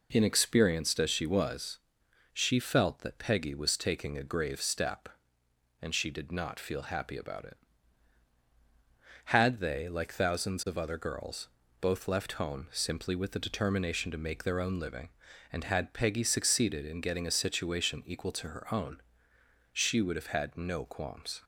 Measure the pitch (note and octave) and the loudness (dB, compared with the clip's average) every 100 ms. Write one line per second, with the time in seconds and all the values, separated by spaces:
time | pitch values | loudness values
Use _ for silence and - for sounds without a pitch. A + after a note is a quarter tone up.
0 | _ A#2+ G#2+ - - A#2+ G2+ E2 D2+ - | _ 4 6 4 6 8 6 6 0 2
1 | D#2 - D#2 F#2+ D#2 - - - _ _ | 2 0 2 2 2 -4 -8 -10 _ _
2 | _ _ _ - - B2+ - C#3 F#2 - | _ _ _ -2 2 2 4 4 4 0
3 | - - - G#2 D2 C#2 D2 - G2+ E2 | -10 -6 0 0 0 -2 0 0 0 -2
4 | D2 C#2+ C#2+ E2+ D2 C2+ - - D#2 - | -4 -6 -2 -2 0 -2 -2 0 -2 -2
5 | - - _ _ _ _ _ _ E2+ - | -14 -20 _ _ _ _ _ _ -4 -2
6 | D#2+ C#2+ D2 F2 E2 - - D2 - E2 | -2 -6 -6 -4 -4 -8 -6 -6 -4 -6
7 | - - - G1+ - - _ _ _ _ | -4 -8 -8 -10 -12 -18 _ _ _ _
8 | _ _ _ _ _ _ _ _ _ _ | _ _ _ _ _ _ _ _ _ _
9 | - - - A#2+ A#2+ A#2+ E2+ C#2 E2+ E2+ | -20 -18 4 6 6 4 -2 -2 -2 -4
10 | E2 - F#2 F2 F#2+ F#2 - E2+ D#2+ E2 | -4 2 2 2 0 -2 -2 -2 -4 -2
11 | E2+ - - - - _ _ _ F#2 F#2 | -4 -4 -8 -10 -14 _ _ _ 0 2
12 | - F#2+ - - D#2+ C#2 - - - E2 | 0 -2 -2 -4 -4 -4 -6 -4 -2 -2
13 | - F2+ F#2+ G2 F#2 - G2+ G2 F2 E2 | -2 -2 -2 -4 -4 0 2 2 0 -2
14 | F2 D#2+ D#2+ D#2+ - F2+ F2+ F2+ D#2+ B1 | -4 -4 -4 -4 -2 0 0 -2 -4 -8
15 | E2+ _ - - - D#2+ - F2+ F2 - | -12 _ -20 -20 -10 -8 0 0 0 2
16 | A#2 A2 A#2 - - - A2+ D2+ D2 E2+ | 2 2 0 2 2 4 2 0 -6 -4
17 | F2 F2 E2+ - F#2+ - E2+ F2 - - | -2 -2 0 0 0 0 -2 0 0 -2
18 | - F2 F#2+ - D#2 D#2+ - A2 E2 D2 | -8 -4 -4 -4 -8 -10 -2 -2 -2 -8
19 | _ _ _ _ _ _ _ - - A#2+ | _ _ _ _ _ _ _ 0 2 4
20 | F#2 D#2+ - D#2 D2 - F2 E2+ - - | 2 0 -2 -2 -2 -4 -4 -4 -6 -8
21 | C#2+ - - - | -8 -8 -12 -12